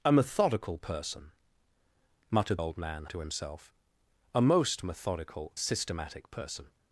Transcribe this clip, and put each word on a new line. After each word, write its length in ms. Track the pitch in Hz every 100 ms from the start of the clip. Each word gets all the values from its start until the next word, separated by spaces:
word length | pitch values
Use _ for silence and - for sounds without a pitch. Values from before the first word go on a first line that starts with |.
A 80 | 151
methodical 680 | 143 131 - 196 - - 82
person," 520 | - 80 - - 76 _ _ _ _ _ _ _ _ _ _
muttered 260 | 110 - 95
old 200 | 82 82
man, 300 | 80 78 76
to 120 | 87
himself; 540 | 80 - 76 76 - _ _ _ _ _ _
"a 60 | 123
most 440 | 123 175 131 -
methodical 680 | 92 87 - 87 80 - 78 -
systematic 720 | - - - 85 78 - -
person." 380 | - 76 - - _ _